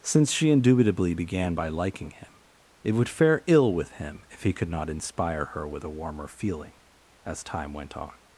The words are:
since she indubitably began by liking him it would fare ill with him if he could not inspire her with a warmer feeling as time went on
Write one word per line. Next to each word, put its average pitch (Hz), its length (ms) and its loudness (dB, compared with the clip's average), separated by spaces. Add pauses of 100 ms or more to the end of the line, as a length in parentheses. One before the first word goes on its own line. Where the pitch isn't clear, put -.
since 151 300 4
she 156 180 2
indubitably 120 640 4
began 87 420 -2
by 82 160 -4
liking 82 420 -6
him - 280 -20 (440)
it 107 100 0
would 117 160 2
fare 160 380 2
ill 139 260 6
with 80 200 -2
him 76 380 -12
if - 120 -20
he 98 100 2
could 85 180 -4
not 80 180 -4
inspire 78 580 -4
her 78 200 -10
with 73 160 -10
a 78 80 -10
warmer 78 360 -10
feeling - 460 -8 (520)
as - 180 -10
time 73 300 -8
went 73 240 -12
on 73 160 -10 (240)